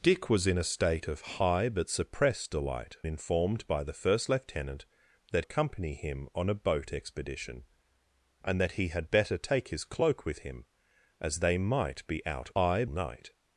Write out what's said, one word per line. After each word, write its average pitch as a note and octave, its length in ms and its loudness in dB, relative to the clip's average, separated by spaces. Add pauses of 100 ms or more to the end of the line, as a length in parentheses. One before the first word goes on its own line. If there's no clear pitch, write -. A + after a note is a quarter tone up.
Dick F3 300 4
was F#2+ 160 4
in F2+ 100 4
a F2 60 0
state E2 440 0
of - 300 -8
high F#2 320 4
but F#2+ 180 0
suppressed - 640 0
delight C2+ 460 -4 (100)
informed F2 640 0
by D2 160 0
the C#2+ 80 -6
first G2+ 360 2
lieutenant C#2+ 560 -4 (460)
that E2+ 140 0
accompany F#2 540 -4
him C#2 420 -6
on F2+ 120 0
a G#2 60 2
boat D#2+ 380 0
expedition, C#2 720 -8 (800)
and F#2 160 0
that F2+ 120 2
he F#2 160 0
had E2 220 -4
better G#2+ 260 4
take - 320 0
his - 140 -6
cloak - 420 0
with D#2 160 -4
him, B1+ 260 -12 (540)
as D#2+ 200 -4
they F2+ 180 4
might G2+ 480 -2
be E2 180 -4
out C2+ 280 -6
high F#2 340 4
night. D2+ 440 -6 (240)